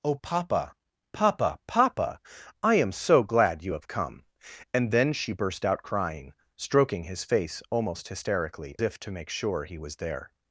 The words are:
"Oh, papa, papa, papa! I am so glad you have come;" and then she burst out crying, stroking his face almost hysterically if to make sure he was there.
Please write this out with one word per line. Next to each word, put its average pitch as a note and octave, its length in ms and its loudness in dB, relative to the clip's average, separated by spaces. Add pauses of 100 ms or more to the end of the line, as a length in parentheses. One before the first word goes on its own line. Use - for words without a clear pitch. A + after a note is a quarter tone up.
"Oh, D3 120 2
papa, C#3 580 -2 (400)
papa, - 540 2
papa! - 520 0 (440)
I A3 100 4
am B2+ 180 4
so D3 300 6
glad G2 420 4
you F2+ 100 -2
have D#2 180 -6
come;" C#2+ 340 -4 (500)
and B2 180 2
then B2 200 4
she A#2+ 220 -4
burst F#2+ 320 -2
out F#2+ 180 2
crying, D#2+ 500 -4 (220)
stroking C3+ 480 2
his F2 220 -10
face F#2+ 440 0
almost A2 380 -4
hysterically D#2+ 720 -6
if A2 200 0
to G#2 100 -10
make F2 180 -8
sure F2+ 360 -4
he E2+ 120 -12
was D2 200 -10
there. E2 360 -6 (180)